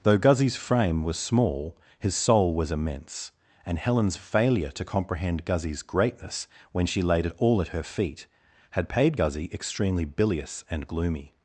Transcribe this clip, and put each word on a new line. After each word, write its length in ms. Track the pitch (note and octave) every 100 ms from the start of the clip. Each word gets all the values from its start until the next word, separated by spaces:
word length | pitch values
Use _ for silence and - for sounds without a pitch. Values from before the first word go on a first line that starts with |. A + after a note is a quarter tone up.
Though 140 | G#2+ G2+
Guzzy's 380 | C3+ C3 C3+
frame 480 | - - B2 G2 D#2+
was 140 | D#2+ D#2+
small, 600 | - A#2 A2 C#2 D2+ - _ _
his 160 | G2+
soul 400 | - - A2 F2+
was 160 | E2 D#2+
immense, 600 | D#2 D#2 C#2 D2+ - - _ _ _
and 120 | - E2
Helen's 400 | - B2 G2+ -
failure 540 | - G#2+ B2 A#2+ D2
to 120 | -
comprehend 640 | F#2 G2 F#2 D#2+ F2+ E2
Guzzy's 380 | - F2 D#2+ D2
greatness 640 | - F2+ A#2+ - - - - - -
when 160 | F2+ F2+
she 160 | G#2
laid 240 | F2 E2+
it 100 | E2+ -
all 240 | A#2 A2+
at 80 | E2
her 140 | E2+
feet 440 | - - F2+ C#2+ - _ _ _ _
had 180 | - E2
paid 280 | - D3+
Guzzy 340 | A#2+ D#2 D2 E2+
extremely 500 | - - - G2 F2+
bilious 600 | D#2 C#2+ G#2+ D#2+ C#2+ - -
and 160 | D#2+ C2+
gloomy. 480 | E2 E2+ D#2 C#2+ _